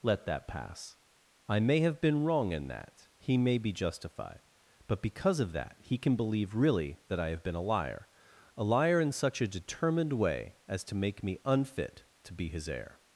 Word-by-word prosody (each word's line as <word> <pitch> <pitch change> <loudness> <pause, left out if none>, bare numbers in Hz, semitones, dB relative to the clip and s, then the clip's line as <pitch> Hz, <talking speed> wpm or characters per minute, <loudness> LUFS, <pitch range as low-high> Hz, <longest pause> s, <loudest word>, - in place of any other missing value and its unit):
Let - - +1
that - - -4
pass. - - -10 0.5
I 105 0 +3
may 140 +8 +5
have 165 -2 +3
been 150 -3 +4
wrong 150 - +2
in 75 -4 -4
that, - - -13
he 130 - +1
may 125 0 +4
be 110 -3 -2
justified; 85 - -6 0.5
but - - -1
because 165 - +1
of 115 -10 0
that 85 - -6
he 125 +4 -2
can 130 +1 +3
believe 110 -3 -1
really 110 - +3
that 95 - -1
I 80 -2 -1
have 80 0 -6
been 90 -2 -3
a 85 - -3
liar, 110 +3 -1 0.5
a - - -3
liar 155 +11 +5
in 150 -3 +2
such 140 -1 0
a 120 - +3
determined 155 - 0
way 110 -5 0
as 95 -1 -4
to - - -7
make 100 +1 -2
me 95 -2 -3
unfit 135 0 0 0.2
to - - -15
be 85 -1 -5
his 80 -2 -7
heir." - - -8
110 Hz, 200 wpm, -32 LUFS, 95-140 Hz, 0.5 s, may